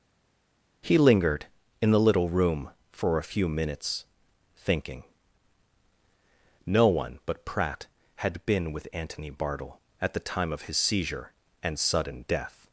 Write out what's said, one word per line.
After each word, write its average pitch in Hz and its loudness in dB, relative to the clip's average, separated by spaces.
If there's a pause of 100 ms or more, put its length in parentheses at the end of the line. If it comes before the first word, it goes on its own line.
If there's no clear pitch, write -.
(840)
He 170 4
lingered 95 4 (340)
in 110 4
the 107 6
little 95 4
room 85 2 (220)
for - 0
a 78 -4
few 95 0
minutes, 78 -4 (500)
thinking. - -4 (1600)
No 107 6
one 73 -2
but - -6
Pratt 76 -6 (300)
had 90 -6
been 92 0
with 76 -10
Antony 80 -10
Bartle 71 -8 (240)
at 95 -2
the - -6
time 85 -4
of 73 -8
his - -8
seizure 76 -4 (300)
and 80 -6
sudden 69 -4
death. - -6 (120)